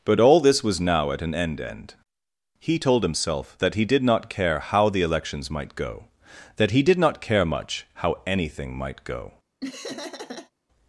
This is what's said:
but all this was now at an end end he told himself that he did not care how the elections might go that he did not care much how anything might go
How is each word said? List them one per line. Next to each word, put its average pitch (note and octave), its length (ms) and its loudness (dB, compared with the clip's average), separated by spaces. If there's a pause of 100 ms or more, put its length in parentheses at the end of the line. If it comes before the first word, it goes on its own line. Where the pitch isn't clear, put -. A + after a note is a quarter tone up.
but G#2+ 160 2
all C#3 200 8
this C#3 240 4
was G2 180 -2
now E2 300 0
at C#2+ 100 -6
an E2 140 -4
end D#2+ 260 -4
end G#1+ 320 -14 (640)
he D#3+ 200 -2
told B2+ 240 4
himself D#2 560 -4
that F2+ 160 0
he A2 100 0
did B2+ 180 2
not A#2+ 260 2
care E2+ 300 0
how G#2 300 2
the F#2+ 140 0
elections D#2+ 480 -4
might D2 240 -8
go A#1+ 300 -8 (520)
that G#2 140 2
he B2+ 100 4
did F3 160 4
not E3 240 0
care G#2 240 2
much C#2 480 -6
how E2+ 220 -2 (100)
anything D2+ 500 -4
might C2 280 -10
go A#1+ 300 -10 (1600)